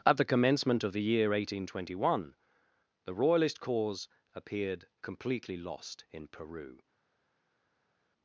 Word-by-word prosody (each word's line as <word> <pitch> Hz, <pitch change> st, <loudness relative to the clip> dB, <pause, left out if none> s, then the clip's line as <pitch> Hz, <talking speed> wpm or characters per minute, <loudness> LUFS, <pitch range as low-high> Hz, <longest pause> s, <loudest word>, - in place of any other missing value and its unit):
At 150 Hz, -, +7 dB
the -, -, +4 dB
commencement 130 Hz, -2 st, +4 dB
of 105 Hz, -3 st, -1 dB
the 105 Hz, -, -1 dB
year 110 Hz, 0 st, +3 dB
eighteen 100 Hz, -2 st, -2 dB
twenty 90 Hz, -3 st, -1 dB
one -, -, -2 dB, 0.7 s
the 90 Hz, -, -7 dB
Royalist 160 Hz, -, +3 dB
cause 110 Hz, -6 st, -2 dB, 0.3 s
appeared 95 Hz, -4 st, -6 dB, 0.2 s
completely 120 Hz, -7 st, -5 dB
lost 85 Hz, -2 st, -10 dB
in 75 Hz, -2 st, -14 dB
Peru. 75 Hz, -5 st, -14 dB
105 Hz, 125 wpm, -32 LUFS, 90-120 Hz, 0.7 s, At